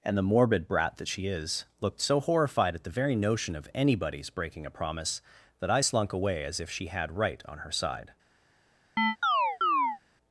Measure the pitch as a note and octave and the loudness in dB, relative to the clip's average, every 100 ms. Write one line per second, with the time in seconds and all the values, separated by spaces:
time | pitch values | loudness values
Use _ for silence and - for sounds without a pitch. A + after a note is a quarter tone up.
0 | A2 G2+ F#2+ A2+ B2 G2+ D#2+ F2 D#2+ - | 0 0 4 4 6 2 2 0 0 -2
1 | - - F#2+ F2+ D#2 - - _ G2+ - | -8 -4 -4 -4 -4 -6 -8 _ -2 -2
2 | - C#3+ C#3 E3 D3 - F#2+ E2 F#2 G2+ | 2 2 4 2 2 2 2 0 -6 -2
3 | C#3+ A#2 G#2 A2 - D#2 - - C#3+ A2 | 0 2 2 0 -2 -6 -8 0 2 2
4 | D#2 C#2+ C#2+ - E2 E2+ C#2+ - D#2+ D#2+ | 0 -6 -10 -8 -8 -8 -12 -4 -4 -2
5 | D#2+ - - - - _ F#2 B2 C3+ A#2 | -4 -6 -12 -20 -20 _ 0 2 4 2
6 | G2+ F#2+ G2 E2+ D2 F2 E2 - F2 F#2 | 0 0 0 -2 -4 -6 -8 -8 -6 -4
7 | D#2 E2 G#2 - - D2+ D#2 - E2 A#1 | -4 0 -2 -2 -14 -14 -6 -4 -4 -4
8 | - _ _ _ _ _ _ _ _ - | -12 _ _ _ _ _ _ _ _ 0
9 | A5+ A5 G#5 B5+ A#5 F#5+ C6+ C6+ B5 G5+ | 0 0 0 2 0 0 0 2 0 -4
10 | _ _ _ | _ _ _